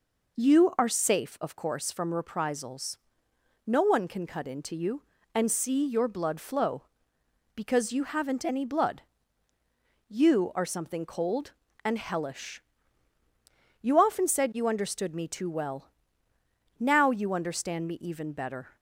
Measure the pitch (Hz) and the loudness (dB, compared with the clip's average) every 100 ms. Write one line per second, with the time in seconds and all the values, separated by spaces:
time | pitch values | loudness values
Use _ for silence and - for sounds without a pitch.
0 | _ _ _ - 254 302 370 - 240 - | _ _ _ 0 6 8 8 4 0 0
1 | - 190 113 - 156 - 160 143 - - | 2 2 0 -8 -10 -6 -6 -4 -6 -4
2 | 170 165 165 175 156 143 123 131 - - | -2 -4 -4 -4 -4 -4 -10 -10 -10 -10
3 | _ _ _ _ _ _ - 247 415 302 | _ _ _ _ _ _ 0 2 4 4
4 | 175 196 170 165 143 135 - 165 170 269 | 0 -8 -8 -8 -8 -8 -8 -4 -4 -4
5 | _ _ _ 226 226 - 254 269 294 226 | _ _ _ -2 0 0 0 0 0 0
6 | 240 196 165 156 - 277 196 127 _ _ | 0 0 -2 -4 -4 -2 -2 -2 _ _
7 | _ _ _ _ _ - 214 254 214 247 | _ _ _ _ _ -12 0 0 2 -4
8 | 269 311 277 262 339 262 262 294 277 - | -2 -4 -2 -2 -2 -4 -2 0 0 -2
9 | _ _ _ _ _ _ _ _ _ _ | _ _ _ _ _ _ _ _ _ _
10 | _ 214 320 240 175 - 175 185 170 170 | _ 4 6 6 2 -2 -2 -4 -6 -6
11 | 165 - 170 247 294 _ _ _ 220 226 | -6 -2 0 -2 -4 _ _ _ -4 -2
12 | - 170 139 135 - - _ _ _ _ | -2 -4 -4 -8 -14 -16 _ _ _ _
13 | _ _ _ _ _ _ _ _ 226 302 | _ _ _ _ _ _ _ _ 4 6
14 | 427 - 370 - 269 220 226 220 196 - | 6 4 0 2 0 0 0 0 -2 -4
15 | 185 160 165 - 180 156 147 135 - _ | -4 -4 -6 -6 -4 -4 -4 -6 -12 _
16 | _ _ _ _ _ _ _ _ 240 294 | _ _ _ _ _ _ _ _ 2 4
17 | 285 220 202 185 170 165 - 165 165 170 | 4 2 0 0 -2 -4 -4 -4 -4 -6
18 | 170 160 156 147 131 127 127 _ | -8 -6 -8 -6 -6 -8 -12 _